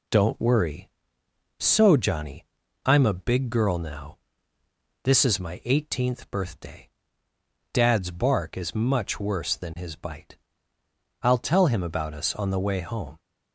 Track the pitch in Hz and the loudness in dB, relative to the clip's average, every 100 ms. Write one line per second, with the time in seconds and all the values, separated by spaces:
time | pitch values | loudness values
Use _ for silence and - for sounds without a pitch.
0 | _ 107 104 - 117 120 82 78 - _ | _ 2 2 0 0 2 0 -4 -16 _
1 | _ _ _ _ _ _ - - 214 147 | _ _ _ _ _ _ 0 4 6 6
2 | 101 78 73 69 _ _ _ _ - 143 | 2 -2 -6 -12 _ _ _ _ 2 4
3 | 123 98 - 127 127 113 107 87 80 73 | 4 2 0 0 0 0 2 0 -4 -8
4 | 73 - _ _ _ _ _ _ _ _ | -12 -14 _ _ _ _ _ _ _ _
5 | 131 131 123 98 85 87 117 143 151 - | 0 2 2 0 -4 -8 -2 -2 -2 -4
6 | 127 123 - 101 95 - - 76 - _ | -4 -4 -6 -4 -4 -8 -16 -16 -20 _
7 | _ _ _ _ _ _ _ 120 120 113 | _ _ _ _ _ _ _ 0 2 2
8 | 87 87 123 120 78 - 87 107 120 131 | -2 -2 0 2 -2 -8 -6 -2 0 0
9 | - - 101 95 80 - 85 85 87 76 | -2 -4 -2 -2 -4 -6 -6 -8 -10 -8
10 | - 82 - - _ _ _ _ _ _ | -10 -10 -14 -20 _ _ _ _ _ _
11 | _ _ 123 123 - 175 175 110 87 80 | _ _ 0 0 2 2 4 2 0 -4
12 | 78 76 - - 98 95 98 95 85 113 | -4 -6 -6 -4 -2 0 0 -2 -4 -8
13 | 78 80 _ _ _ | -8 -12 _ _ _